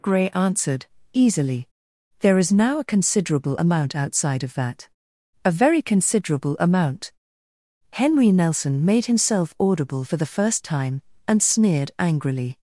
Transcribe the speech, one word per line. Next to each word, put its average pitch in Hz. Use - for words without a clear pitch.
Gray 190
answered, 180
easily. 143
"There 190
is 185
now 233
a 285
considerable 170
amount 165
outside 139
of 127
that. 123
A 185
very 277
considerable 160
amount." 170
Henry 269
Nelson 160
made 220
himself 214
audible 151
for 156
the 151
first 220
time, 135
and 214
sneered 170
angrily. 135